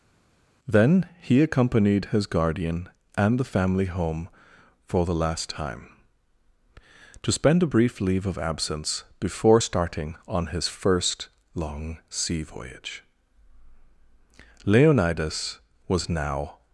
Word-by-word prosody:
Then 165 Hz, -, +5 dB
he 135 Hz, -4 st, +4 dB
accompanied 115 Hz, -9 st, +3 dB
his 105 Hz, -3 st, 0 dB
guardian 85 Hz, 0 st, -2 dB, 0.3 s
and 110 Hz, +5 st, +2 dB
the -, -, +1 dB
family 95 Hz, -4 st, 0 dB
home 85 Hz, -1 st, -5 dB, 0.6 s
for 90 Hz, +3 st, 0 dB
the 90 Hz, -, -1 dB
last 80 Hz, 0 st, -2 dB
time, -, -, -8 dB, 1.3 s
to -, -, -1 dB
spend 160 Hz, +7 st, +4 dB
a 165 Hz, -6 st, +1 dB
brief 120 Hz, 0 st, +2 dB
leave 95 Hz, 0 st, -1 dB
of 95 Hz, -, -4 dB
absence 75 Hz, -1 st, -3 dB, 0.2 s
before 110 Hz, +1 st, +4 dB
starting 85 Hz, -6 st, -3 dB
on -, -, -3 dB
his -, -, -2 dB
first 90 Hz, -1 st, 0 dB, 0.3 s
long 80 Hz, 0 st, -8 dB
sea 80 Hz, -2 st, -2 dB
voyage. -, -, -13 dB, 1.6 s
Leonidas 100 Hz, -, +3 dB, 0.3 s
was 90 Hz, -1 st, -1 dB
now 75 Hz, -4 st, -4 dB
95 Hz, 110 wpm, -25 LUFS, 80-115 Hz, 1.6 s, Then